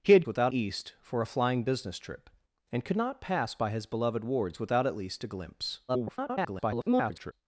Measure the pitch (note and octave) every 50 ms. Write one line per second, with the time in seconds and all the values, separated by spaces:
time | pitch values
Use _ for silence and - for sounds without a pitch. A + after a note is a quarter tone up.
0 | - - G3+ F#3+ D3 A#2+ G2+ B2 A#2+ B2+ B2+ B2+ A2 G2 - - - - - _
1 | _ - - A#2+ A2 - - C3+ B2 B2 B2+ B2+ A2 C3 C3 A#2+ - F#2+ - -
2 | - - - - _ - - _ _ _ _ _ _ _ - B2 - - F#3 G#3
3 | A#3 B3+ C#4 - - - F#3 E3 A#2+ A2+ - - A#2 G#2 G#2+ A2 G#2 - - A2+
4 | A#2 A#2 A2+ A#2 A2 A#2+ C3+ C3 G#2 F2+ E2 - A2+ G2+ B2 B2 B2+ C3+ D#2+ G#2+
5 | F#2+ F#2+ - - - A2 G#2 F#2 F2 - - _ - - - - _ - B2+ B2+
6 | A#2 G2+ - - C#4 - B3 G3 F3+ A2 G2 F#2 - A2 - A#2 - - B3 B3+
7 | B2+ G#2+ F2 - - - - _ _